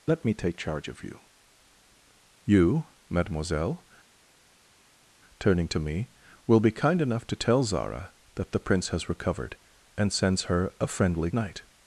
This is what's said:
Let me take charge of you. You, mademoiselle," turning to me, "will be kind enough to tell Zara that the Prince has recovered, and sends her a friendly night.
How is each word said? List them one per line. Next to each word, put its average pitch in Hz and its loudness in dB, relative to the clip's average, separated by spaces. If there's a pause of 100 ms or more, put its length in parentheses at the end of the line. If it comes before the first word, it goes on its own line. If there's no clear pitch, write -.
Let 156 0
me 113 2
take 87 -2
charge 76 -6
of - -14
you. - -14 (1300)
You, 104 6 (220)
mademoiselle," 85 -2 (1500)
turning 87 2
to 87 -2
me, 80 -4 (380)
"will 113 6
be 107 4
kind 165 0
enough 117 -4
to 104 -4
tell 127 2
Zara 64 -6 (220)
that - -6
the 101 0
Prince 95 0
has 85 -4
recovered, - -6 (400)
and 101 0
sends 95 0
her 92 0
a - -2
friendly 85 0
night. 110 -6 (240)